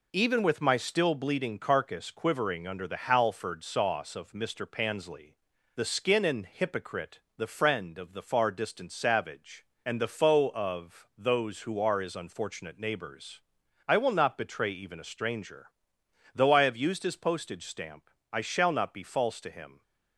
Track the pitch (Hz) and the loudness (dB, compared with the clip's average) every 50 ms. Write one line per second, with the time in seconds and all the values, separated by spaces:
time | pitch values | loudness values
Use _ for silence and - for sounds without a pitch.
0 | _ _ - 180 226 240 254 240 208 170 147 - 151 139 127 120 - - - 170 | _ _ 2 2 4 4 4 4 4 4 4 6 4 4 4 4 2 0 2 4
1 | 175 175 156 135 131 143 143 139 131 117 107 98 - - 139 135 127 - - 82 | 4 4 4 2 0 -2 0 0 -2 -4 -4 -4 2 4 4 4 4 0 -8 -8
2 | - - - - - - - 131 110 98 87 82 85 92 95 92 95 87 92 - | -8 -12 -12 -2 0 0 2 2 0 -2 -2 -4 -6 -8 -8 -8 -6 -8 -8 -8
3 | - - 127 123 117 113 98 - - 92 87 80 - - - 127 104 95 80 73 | 0 2 4 4 4 2 0 -4 -8 -8 -8 -8 -10 -4 -2 0 0 0 -2 -4
4 | 73 - - 101 82 _ - 101 113 - - - 101 - - - 113 110 107 101 | -6 -10 -12 -12 -12 _ -8 -8 -8 -8 -6 -10 -10 -10 -4 -4 -2 -2 -2 -4
5 | 85 87 76 73 76 76 _ _ _ _ _ _ _ _ _ - 117 - - - | -8 -12 -14 -14 -16 -20 _ _ _ _ _ _ _ _ _ -6 -4 -4 -4 -2
6 | _ 185 202 214 202 165 139 113 90 - _ - 185 175 - 110 - - - 92 | _ 2 2 4 4 0 0 -2 -6 -10 _ -4 -4 -4 -4 -8 -8 -6 -8 -8
7 | 80 - - - _ _ _ - 113 - - - 151 151 143 117 95 85 80 90 | -8 -8 -14 -20 _ _ _ -8 -8 -8 -2 2 2 2 2 2 -4 -8 -10 -12
8 | 90 85 95 101 - - 131 120 113 107 98 92 - - - - 92 85 - - | -14 -12 -12 -14 -8 0 2 2 2 2 0 -4 -8 -8 -8 -14 -14 -14 -10 -2
9 | - 120 113 110 90 80 71 69 _ - - - _ _ _ _ _ 127 120 113 | 0 2 2 2 0 -2 -14 -16 _ -20 -20 -20 _ _ _ _ _ -4 -2 -2
10 | 117 110 - - 160 156 156 151 139 123 - 113 104 95 90 87 85 85 - - | -2 -4 0 4 4 6 6 6 4 2 0 -2 -2 -2 -2 -4 -8 -14 -20 -20
11 | - _ _ - 101 127 123 120 113 107 95 - - 117 110 101 107 110 104 98 | -20 _ _ -4 0 0 0 0 0 -4 -8 -10 -8 -6 -4 0 0 2 2 0
12 | 95 90 - 98 87 85 - - 110 98 - - 95 82 80 92 107 110 110 92 | -2 -6 -8 -10 -10 -10 -6 -6 -6 -6 -6 -10 -14 -14 -10 -6 -6 -6 -6 -6
13 | 80 73 69 71 - - - - _ _ _ _ _ _ _ _ _ - 156 208 | -8 -14 -14 -16 -18 -18 -18 -20 _ _ _ _ _ _ _ _ _ 2 2 2
14 | 254 277 220 170 147 131 - - 110 - - - 117 104 98 90 98 87 87 85 | 2 2 4 4 4 4 2 -4 -10 -8 -4 -4 -4 -4 -4 -6 -12 -12 -12 -14
15 | 80 - - - 110 113 120 110 92 - 76 67 71 - _ _ _ _ _ _ | -14 -16 -8 -4 -4 -4 -4 -4 -8 -12 -16 -20 -20 -20 _ _ _ _ _ _
16 | _ _ _ _ _ - _ 123 131 139 147 143 143 135 117 113 135 170 190 - | _ _ _ _ _ -14 _ 4 6 8 8 8 6 4 2 0 -2 -2 -2 -2
17 | - 185 - _ - 165 170 156 - - 110 85 - - - - 85 78 76 78 | -4 -6 -6 _ -2 -2 -2 -2 -4 -10 -10 -10 -10 -14 -10 -10 -10 -10 -12 -18
18 | _ _ _ _ _ _ - 113 110 - - - 180 175 156 123 101 - - 101 | _ _ _ _ _ _ -6 -6 -4 -2 0 2 2 2 4 0 -2 -2 -4 -14
19 | 90 - - 139 123 113 - - - 90 - 87 78 69 69 71 _ _ _ _ | -14 -4 -2 0 0 0 -2 -6 -14 -14 -12 -12 -16 -16 -20 _ _ _ _ _
20 | _ _ _ | _ _ _